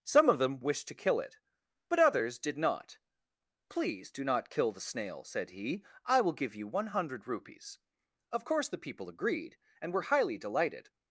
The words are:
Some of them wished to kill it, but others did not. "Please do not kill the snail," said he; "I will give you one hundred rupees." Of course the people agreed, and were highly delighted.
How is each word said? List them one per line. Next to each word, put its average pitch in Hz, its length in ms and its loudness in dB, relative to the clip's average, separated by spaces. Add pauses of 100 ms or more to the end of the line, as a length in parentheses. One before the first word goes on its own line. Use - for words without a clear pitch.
Some 302 260 8
of 160 100 4
them 131 200 2
wished 135 300 -2
to - 40 -12
kill 160 260 0
it, - 180 -8 (520)
but 339 100 2
others 135 400 4
did 139 180 -4
not. 143 420 -2 (680)
"Please 147 420 -4
do 135 120 -8
not 131 260 0
kill 123 220 2
the 95 80 -14
snail," 92 440 -8
said 95 260 -4
he; 113 340 -6 (220)
"I 262 160 4
will 175 120 2
give 127 220 -4
you 104 120 -6
one 185 200 -2
hundred 156 400 -4
rupees." - 520 -8 (520)
Of 233 140 -4
course 311 240 0
the - 80 -4
people 101 320 -10
agreed, 107 480 -2 (240)
and 175 120 -6
were 185 100 0
highly 214 340 2
delighted. 110 540 -2 (180)